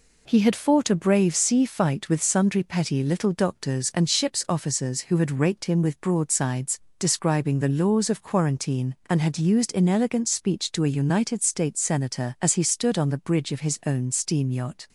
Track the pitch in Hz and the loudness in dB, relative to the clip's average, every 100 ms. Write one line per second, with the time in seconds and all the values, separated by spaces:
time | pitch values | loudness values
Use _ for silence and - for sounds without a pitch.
0 | _ _ - 226 208 - - 294 - 180 | _ _ 2 4 4 2 2 2 2 0
1 | 190 202 185 160 - 247 262 - 170 135 | 4 4 4 2 2 2 0 0 0 0
2 | - 160 - 190 196 196 180 175 165 139 | 0 0 2 2 2 0 -2 -2 0 0
3 | 135 180 208 175 190 - 139 131 127 - | 0 0 0 0 -2 -2 -4 -2 -2 0
4 | 165 - 277 - - 165 151 135 131 127 | 0 0 -2 -4 -4 -2 -2 -4 -4 -6
5 | - 175 160 135 156 196 - 175 160 - | -2 0 0 0 0 0 -2 0 0 -2
6 | 185 175 151 - 131 127 135 - - _ | -2 0 0 -2 -2 -2 -6 -8 -12 _
7 | 175 - 165 151 147 139 139 143 185 214 | -4 0 0 0 0 0 0 2 2 2
8 | 208 208 - 202 156 135 - 131 127 131 | 0 -4 -2 0 2 0 -2 -2 -4 -6
9 | - 170 160 151 160 220 233 196 180 202 | -2 0 0 0 2 2 0 2 2 2
10 | 240 240 233 - - 170 - - 151 139 | 0 -2 -2 -4 -2 -2 -4 -2 0 0
11 | 139 180 226 220 - - 156 - - 151 | 0 0 0 -2 -4 -2 -4 -4 -2 -2
12 | 131 - 123 - 175 - 160 - 240 185 | -2 -4 -6 -2 0 0 0 0 0 0
13 | 143 143 - 170 143 143 151 143 151 135 | 0 -2 0 -2 0 -4 -4 -4 -2 -2
14 | 127 - - 151 131 127 123 - - | -2 -4 -2 0 0 -2 -6 -10 -20